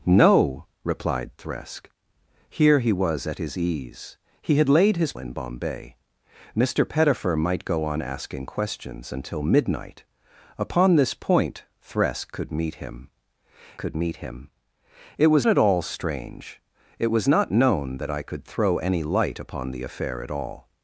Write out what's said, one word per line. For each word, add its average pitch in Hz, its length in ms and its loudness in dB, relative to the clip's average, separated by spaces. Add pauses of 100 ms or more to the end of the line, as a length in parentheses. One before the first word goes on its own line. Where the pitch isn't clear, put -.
"No," 95 600 4 (180)
replied 67 540 -4
Thresk. - 500 -12 (640)
Here 151 300 4
he 117 120 2
was 85 360 0
at 73 100 -6
his 78 180 -6
ease. 78 640 -4 (240)
He 151 140 2
had 143 120 4
laid 175 300 4
his 165 200 -2
in 64 160 -8
Bombay. 62 640 -6 (580)
Mister 123 300 2
Pettifer 143 500 2
might 85 300 0
go 82 180 -2
on 78 180 -2
asking 67 440 -8
questions 62 680 -8
until 73 300 -6
midnight 80 600 0 (540)
upon 175 380 2
this 143 200 2
point. 127 500 0 (160)
Thresk - 500 -2
could - 200 -6
meet 80 240 -2
him 62 340 -12 (680)
could 71 200 -6
meet 82 240 -2
him. 64 320 -12 (680)
"It 156 100 4
was 151 180 4
at 190 120 4
all 95 240 4
strange. 60 760 -8 (380)
It 117 100 0
was 110 200 2
not 185 240 4
known 80 460 2
that 71 120 -6
I 73 120 -4
could - 220 -8
throw 98 340 0
any 87 260 0
light 80 340 0
upon 65 320 -6
the 64 140 -6
affair 64 360 -6
at 64 120 -8
all. 58 360 -8 (140)